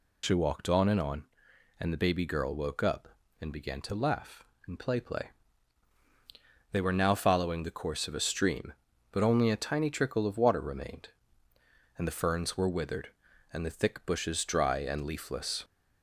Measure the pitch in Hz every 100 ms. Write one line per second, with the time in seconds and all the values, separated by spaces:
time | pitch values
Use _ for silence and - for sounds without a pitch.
0 | _ _ - 90 76 71 - 90 98 104
1 | 71 71 - _ _ - _ _ 85 80
2 | 90 87 85 78 69 73 73 - 104 -
3 | - _ _ _ 78 73 71 67 - 104
4 | 143 117 - - - _ - 90 - 123
5 | - - - _ _ _ _ _ _ _
6 | _ _ - - _ _ _ 101 92 92
7 | 95 101 101 92 85 82 82 - 85 76
8 | - 73 - - 98 73 - - _ _
9 | _ 98 110 117 117 107 - 151 151 147
10 | 131 110 107 104 120 87 71 69 - -
11 | - _ _ _ _ _ _ _ _ -
12 | 82 - 85 85 85 - 92 85 76 -
13 | - _ _ - _ 80 82 - 104 -
14 | - 85 - 80 - 85 69 67 69 73
15 | 71 78 - 64 - - - _ _ _